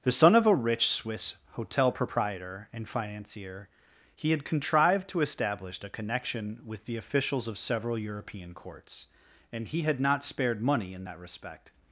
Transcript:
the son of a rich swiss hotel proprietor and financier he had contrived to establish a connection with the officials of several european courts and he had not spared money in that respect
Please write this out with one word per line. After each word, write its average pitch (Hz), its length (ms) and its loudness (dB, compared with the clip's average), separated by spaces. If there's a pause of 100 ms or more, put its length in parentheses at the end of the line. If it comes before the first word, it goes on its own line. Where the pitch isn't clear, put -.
the 127 80 4
son 170 240 10
of 226 120 8
a 208 80 8
rich 117 340 2
swiss - 460 -4 (160)
hotel 123 400 2
proprietor 101 800 -4
and 113 160 -8
financier 104 800 -8 (460)
he 156 160 -2
had 151 120 0
contrived 165 680 2
to 175 120 0
establish 104 640 -2
a 101 60 -10
connection 110 760 -4
with 107 200 -8
the 117 120 -6
officials 127 500 0
of 110 100 -6
several 117 420 -2
european 104 560 -8
courts - 520 -12 (460)
and 113 160 -6
he 165 140 -2
had 147 180 0
not 139 240 2
spared 120 380 -2
money 113 320 0
in 92 100 -8
that 90 160 -10
respect 87 540 -14 (200)